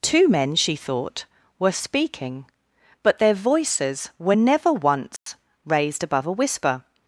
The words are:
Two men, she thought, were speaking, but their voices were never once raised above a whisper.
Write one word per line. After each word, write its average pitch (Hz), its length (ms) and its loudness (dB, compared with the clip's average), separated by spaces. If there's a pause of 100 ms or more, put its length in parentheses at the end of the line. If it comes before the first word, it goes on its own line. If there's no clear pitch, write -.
Two 349 260 4
men, 151 280 2
she 160 200 -2
thought, - 500 -6 (340)
were 190 120 2
speaking, 135 800 -6 (540)
but - 160 2
their 214 160 4
voices 196 800 -2
were 185 180 2
never 269 400 4
once 143 640 -2 (300)
raised 151 400 -2
above 143 220 0
a 175 60 -4
whisper. 175 520 -2 (240)